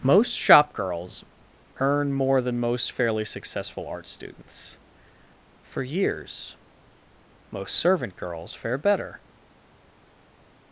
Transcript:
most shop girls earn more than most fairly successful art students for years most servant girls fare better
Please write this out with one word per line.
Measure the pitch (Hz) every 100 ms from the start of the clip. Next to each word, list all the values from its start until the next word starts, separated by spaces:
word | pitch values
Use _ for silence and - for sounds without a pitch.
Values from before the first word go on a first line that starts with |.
most | 131 170 240
shop | - - 160 -
girls | - 95 85 90 - - - - - _ -
earn | 135 143 143
more | 135 135 135
than | 123 120
most | 120 120 -
fairly | - 117 110
successful | 107 - - 101 95 - 78
art | 87 85
students | - - - - - - - _ - - - - - - - -
for | 139
years | 127 165 170 78 71 - - - - - - - - - - - -
most | 101 98 -
servant | 175 185 117
girls | - 90 82 87 -
fare | 117 131
better | 202 202 92 87 - - _ _ _ - - _ - _ - _ - - _